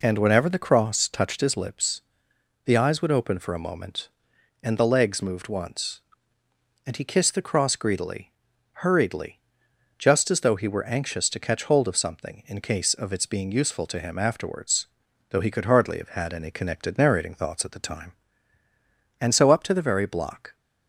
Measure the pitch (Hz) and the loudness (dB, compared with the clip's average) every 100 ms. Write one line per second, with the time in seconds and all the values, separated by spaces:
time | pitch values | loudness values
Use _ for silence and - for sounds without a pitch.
0 | 120 104 104 110 143 185 - 123 110 - | 2 2 6 6 4 -4 4 4 4 -2
1 | - - 98 - 139 - 92 - - - | -2 0 -2 0 -2 -2 -6 -4 -6 -6
2 | _ _ _ _ _ _ - 117 135 156 | _ _ _ _ _ _ 2 4 4 0
3 | 165 139 - 92 - 87 85 87 92 - | 0 0 0 -4 -4 -6 -6 -10 -10 -12
4 | - _ _ _ _ _ 120 110 117 131 | -14 _ _ _ _ _ -4 2 4 4
5 | 110 98 95 90 - 101 85 - - - | 2 0 -6 -6 -6 -6 -6 -10 -10 -10
6 | _ _ _ _ _ _ _ _ - 117 | _ _ _ _ _ _ _ _ -12 -8
7 | 139 190 175 - - 156 139 - 110 95 | 0 2 2 -2 0 2 2 0 -2 -2
8 | 85 92 - _ _ _ _ - 180 185 | -4 -8 -14 _ _ _ _ -4 2 4
9 | - 78 76 _ _ _ _ _ _ _ | 2 -2 -10 _ _ _ _ _ _ _
10 | 135 147 - - 123 98 104 101 - 127 | 6 6 4 2 2 0 -2 -4 -2 -4
11 | 135 - - - - 113 - 147 110 - | -4 -4 -4 -4 -2 -2 4 2 4 -2
12 | 85 82 - - - 101 - 101 - - | -4 -8 -16 -16 -10 -10 -2 -2 0 -2
13 | 101 95 - 104 95 113 147 - 80 90 | -4 -6 -4 -4 -2 -2 -2 -4 -6 -6
14 | 85 87 107 - - - - - - _ | -8 -2 -2 -2 -10 -10 -4 -4 -4 _
15 | _ _ _ 92 104 110 98 123 107 80 | _ _ _ -2 -2 -4 4 4 4 -6
16 | 80 - 85 85 80 - 92 82 95 90 | -8 -8 -8 -8 -10 -6 -6 -4 -4 2
17 | 143 92 82 78 78 82 - - - 80 | 2 2 -2 -8 -8 -6 -10 -10 -12 -12
18 | 90 _ _ _ _ _ _ _ _ _ | -16 _ _ _ _ _ _ _ _ _
19 | _ _ 120 - 139 156 - 185 147 98 | _ _ 0 6 6 6 4 -2 0 -2
20 | 101 87 73 - - _ _ _ | -2 -4 -6 -10 -20 _ _ _